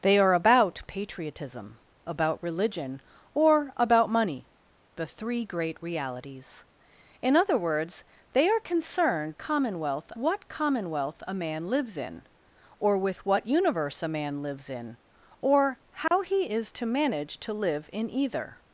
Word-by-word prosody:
They 195 Hz, +1 st, +6 dB
are 190 Hz, -2 st, +7 dB
about 210 Hz, +1 st, +6 dB
patriotism, 145 Hz, -, -8 dB, 0.3 s
about 160 Hz, -1 st, -1 dB
religion, 170 Hz, -, -3 dB, 0.3 s
or 305 Hz, -2 st, +5 dB
about 235 Hz, -2 st, +5 dB
money: 220 Hz, -, 0 dB, 0.5 s
the 165 Hz, 0 st, -4 dB
three 235 Hz, +8 st, -5 dB
great 165 Hz, -5 st, -4 dB
realities. 135 Hz, -5 st, -7 dB, 0.6 s
In 260 Hz, +3 st, +4 dB
other 360 Hz, +2 st, +5 dB
words, 165 Hz, 0 st, -2 dB, 0.3 s
they 280 Hz, +8 st, +5 dB
are 450 Hz, +1 st, +4 dB
concerned 325 Hz, -, 0 dB
commonwealth 170 Hz, -, -2 dB
what 325 Hz, -, -1 dB
commonwealth 175 Hz, -, -2 dB
a 190 Hz, -, -5 dB
man 165 Hz, -2 st, -4 dB
lives 245 Hz, -, -1 dB
in, 85 Hz, -12 st, -8 dB, 0.6 s
or 205 Hz, -1 st, +3 dB
with 190 Hz, 0 st, -2 dB
what 195 Hz, +2 st, +2 dB
universe 270 Hz, -, +1 dB
a 165 Hz, -, -2 dB
man 145 Hz, -2 st, -4 dB
lives 140 Hz, -2 st, -8 dB
in, 120 Hz, -3 st, -9 dB, 0.4 s
or 275 Hz, -2 st, +4 dB
how 340 Hz, +4 st, +2 dB
he 385 Hz, 0 st, 0 dB
is 220 Hz, 0 st, -3 dB
to 240 Hz, -, -6 dB
manage 235 Hz, -, -1 dB
to 220 Hz, -, -4 dB
live 170 Hz, -8 st, -2 dB
in 220 Hz, +3 st, -4 dB
either. 270 Hz, 0 st, -3 dB
195 Hz, 140 wpm, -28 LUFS, -, 0.6 s, are